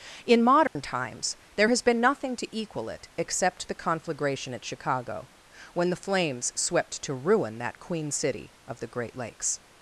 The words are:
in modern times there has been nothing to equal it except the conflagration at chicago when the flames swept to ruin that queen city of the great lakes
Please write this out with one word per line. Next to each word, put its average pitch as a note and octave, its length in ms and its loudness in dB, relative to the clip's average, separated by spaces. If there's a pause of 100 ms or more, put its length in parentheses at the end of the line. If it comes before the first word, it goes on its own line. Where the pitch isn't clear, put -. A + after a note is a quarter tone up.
(240)
in A#3 160 6
modern C4 400 6
times A#2+ 540 -4 (220)
there G#3+ 120 6
has A#3 140 4
been A#3 180 4
nothing B3+ 380 2
to - 180 -8
equal F#3+ 320 -6
it - 300 -12
except - 500 -2
the G3+ 60 -4
conflagration D3 800 -2
at A#2 100 -12
chicago B2+ 640 -4 (460)
when F3 160 2
the F3 120 -2
flames E3 520 0
swept - 480 -2
to C#3+ 140 -4
ruin B2+ 420 0
that A#2+ 220 -6
queen D#3 320 -6
city A#2+ 420 -4 (140)
of B2+ 100 -10
the A#2 100 -8
great A#2 280 -8
lakes - 440 -6 (220)